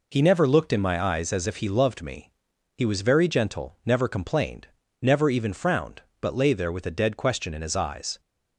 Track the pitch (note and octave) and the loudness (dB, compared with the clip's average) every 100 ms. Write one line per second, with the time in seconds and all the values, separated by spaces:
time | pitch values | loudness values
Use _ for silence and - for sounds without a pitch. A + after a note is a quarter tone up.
0 | _ C#3 D#3 F3+ C#3+ D3+ D#3+ A2 G2 F2 | _ 4 4 6 6 4 4 0 2 0
1 | G2 E2 E2+ G2 F#2 - G#2+ G2+ C3 - | 0 0 -2 -2 -4 -4 -2 0 0 -2
2 | D2+ C2 - _ _ _ _ - A#2+ G2 | -12 -12 -16 _ _ _ _ -4 -2 0
3 | G2+ D3 F3 D3 G#2+ - C2 _ - B2 | 2 2 4 0 -2 -4 -10 _ -2 0
4 | B2+ G2 F2 D#3 D#2 A#1 - _ _ _ | 0 -2 -2 -2 -2 -8 -20 _ _ _
5 | B2 C#3+ D3+ B2 A2 F#2 F3+ C#3+ B1+ - | 0 2 2 2 -2 -2 -2 -2 -4 -16
6 | _ _ G2 F2 C#3+ G#2 E2+ F2+ F2+ E2 | _ _ -4 0 2 2 -2 -4 -6 -2
7 | A2 - C3 A#2+ F#2 D#2 D#2+ F#2+ D#2 C#2+ | -2 0 -4 -4 -6 -8 -4 -4 -4 -6
8 | - - _ _ _ | -12 -12 _ _ _